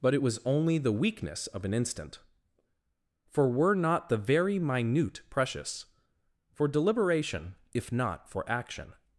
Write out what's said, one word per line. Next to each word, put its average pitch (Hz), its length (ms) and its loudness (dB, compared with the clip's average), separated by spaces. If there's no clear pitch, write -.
But 131 120 4
it 139 100 2
was 117 240 0
only 156 320 2
the 127 140 2
weakness 110 560 -2
of 98 180 -8
an 98 80 0
instant; 95 480 -4
for 139 220 2
were 160 260 2
not 170 340 0
the 113 80 2
very 165 400 2
minute 131 720 0
precious, - 580 -4
for 147 140 0
deliberation 156 880 0
if - 180 -2
not 117 380 -2
for - 200 -4
action? - 440 -6